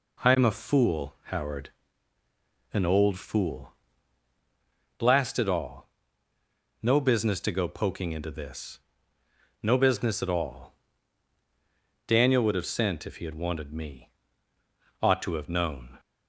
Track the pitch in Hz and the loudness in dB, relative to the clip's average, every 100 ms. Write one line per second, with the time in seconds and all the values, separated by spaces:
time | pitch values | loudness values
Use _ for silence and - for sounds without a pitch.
0 | _ _ 127 131 120 104 - 143 113 80 | _ _ 4 6 4 0 0 2 2 0
1 | 71 _ - 87 76 71 67 _ _ _ | -6 _ -6 -4 -4 -6 -10 _ _ _
2 | _ _ _ _ _ _ _ 110 87 98 | _ _ _ _ _ _ _ -2 2 4
3 | 101 92 - 110 87 65 62 _ _ _ | 4 0 -4 -2 -2 -6 -14 _ _ _
4 | _ _ _ _ _ _ _ _ _ _ | _ _ _ _ _ _ _ _ _ _
5 | 117 135 127 - 98 90 67 64 _ _ | 4 4 2 -2 0 0 -2 -12 _ _
6 | _ _ _ _ _ _ _ _ 113 143 | _ _ _ _ _ _ _ _ 2 2
7 | 127 113 110 95 - 90 87 - 101 90 | 4 2 0 0 -2 -2 -4 -2 -4 -2
8 | 87 80 80 73 69 - - - _ _ | -6 -4 -6 -8 -10 -12 -16 -18 _ _
9 | _ _ _ _ _ _ 104 123 135 113 | _ _ _ _ _ _ 0 4 4 2
10 | 117 101 90 87 73 62 - _ _ _ | -2 -2 0 0 -2 -8 -20 _ _ _
11 | _ _ _ _ _ _ _ _ _ _ | _ _ _ _ _ _ _ _ _ _
12 | - 113 127 131 110 92 - - - 80 | 2 4 4 4 2 0 -4 -2 -2 -2
13 | 80 - 82 78 87 82 73 78 78 67 | -8 -8 -8 -4 -4 -4 -6 -8 -8 -12
14 | - _ _ _ _ _ _ _ _ _ | -20 _ _ _ _ _ _ _ _ _
15 | 107 92 - 82 76 87 85 69 62 65 | 2 2 0 -4 -2 -2 -2 -6 -14 -20
16 | _ _ | _ _